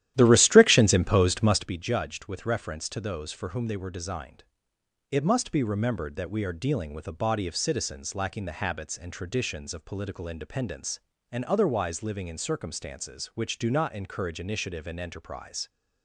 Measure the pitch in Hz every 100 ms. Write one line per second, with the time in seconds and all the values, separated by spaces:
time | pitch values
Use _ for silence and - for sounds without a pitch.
0 | _ - 117 120 - 220 220 - 107 95
1 | 90 104 92 - 110 98 - 87 - 117
2 | 76 - - 95 110 113 - 78 - 117
3 | 104 85 78 - 90 110 117 101 92 90
4 | 87 85 64 - _ _ _ _ _ _
5 | _ 139 151 240 - 156 110 104 120 98
6 | 76 73 87 107 98 85 127 135 78 76
7 | 80 80 110 107 90 - - 131 - 69
8 | 71 95 95 - 92 - 95 78 78 -
9 | 87 - 87 127 117 78 73 85 - 98
10 | 98 92 85 82 78 135 117 71 - -
11 | _ _ _ 120 123 202 190 110 87 85
12 | 107 101 87 80 - 160 82 - 73 67
13 | - 64 - - 113 - 113 139 160 104
14 | 95 - 90 80 90 107 - 82 85 82
15 | 87 82 - 71 67 - - _ _ _